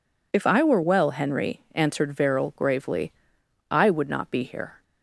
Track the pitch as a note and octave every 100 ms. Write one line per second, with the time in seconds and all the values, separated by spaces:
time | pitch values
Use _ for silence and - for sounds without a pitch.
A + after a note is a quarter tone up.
0 | _ _ _ G3+ - G3+ D#4 A3 D#3+ F#3+
1 | D3 C#3 C#3+ C#3 - - _ - D#3 -
2 | D3 C#3 C#3 C3+ C#3+ - C#3 C3+ - E2+
3 | D#2+ _ _ _ _ _ _ D3 G#3 D#3
4 | C#3+ C#3 - B2+ - - - - _ _